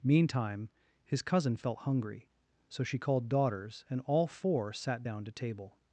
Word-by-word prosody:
Meantime 130 -8 +4 0.4
his 140 - 0
cousin 150 -8 +3
felt 120 -1 -3
hungry, 125 -7 -2 0.4
so - - -3
she 135 +2 -1
called 130 -2 +1
daughters, 115 -6 +1
and 130 -1 -2
all 155 +5 +4
four 155 - 0
sat 120 +2 -3
down 110 -4 -6
to 110 - -9
table. 110 -5 -8
125 Hz, 160 wpm, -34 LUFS, 110-140 Hz, 0.4 s, Meantime